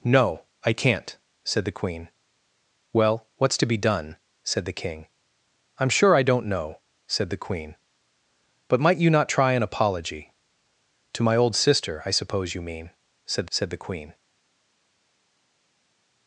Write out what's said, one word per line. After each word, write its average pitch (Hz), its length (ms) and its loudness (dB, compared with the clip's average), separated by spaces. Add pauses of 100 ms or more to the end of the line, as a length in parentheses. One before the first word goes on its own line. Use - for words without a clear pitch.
"No, 120 420 4 (180)
I 117 100 2
can't," - 420 0 (280)
said - 200 -2
the 95 140 -6
queen. 85 320 -6 (840)
"Well, 110 360 2 (100)
what's 131 200 2
to 135 100 0
be 117 100 0
done?" 92 400 -2 (260)
said - 220 -4
the 90 80 -6
king. 80 320 -10 (720)
"I'm 131 120 0
sure 190 260 4
I 139 80 4
don't 123 260 0
know," 80 300 -4 (260)
said 107 240 -4
the 87 140 -8
queen. 80 320 -8 (920)
"But 127 120 2
might 160 180 4
you 165 140 4
not 151 180 2
try 131 240 2
an 123 100 2
apology?" 90 680 -4 (800)
"To - 100 -2
my 113 120 4
old 120 200 2
sister, - 480 0
I 98 80 -4
suppose 95 440 -4
you 90 80 -8
mean?" 82 260 -12 (380)
said," - 240 -4
said - 180 -4
the - 140 -10
queen. 80 320 -10 (2000)